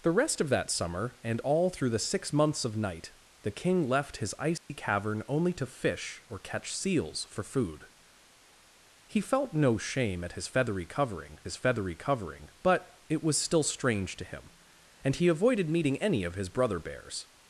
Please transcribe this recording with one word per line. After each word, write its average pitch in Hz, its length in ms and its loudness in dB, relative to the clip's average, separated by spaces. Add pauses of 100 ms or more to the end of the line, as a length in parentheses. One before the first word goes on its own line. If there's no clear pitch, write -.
The 170 80 6
rest 247 300 2
of 160 80 2
that 101 220 2
summer 90 520 -2
and 117 180 0
all 160 280 4
through 139 220 2
the 113 80 2
six - 340 -2
months 151 320 4
of 110 100 -2
night 95 380 -4 (300)
the 104 80 -2
king 180 360 2
left 135 300 0
his - 220 -4
icy 156 340 -4
cavern 107 540 -2
only 165 260 2
to 135 140 -4
fish - 640 -4
or 98 80 -8
catch - 340 -8
seals 139 540 -2
for - 180 -8
food. 87 440 -4 (1200)
He - 120 0
felt 262 340 0
no 135 260 6
shame 98 440 -2
at 87 100 -8
his - 140 -8
feathery 110 380 0
covering 80 560 -4
his - 140 -8
feathery 104 380 0
covering, 78 560 -4 (120)
but - 480 2
it 160 140 0
was 156 180 2
still 165 220 2
strange 107 540 0
to - 80 -10
him, - 240 -12 (560)
and 139 100 2
he 175 140 4
avoided 190 400 4
meeting 156 280 2
any 156 280 2
of 87 100 -4
his 95 140 -4
brother 107 320 0
bears. - 480 -12 (200)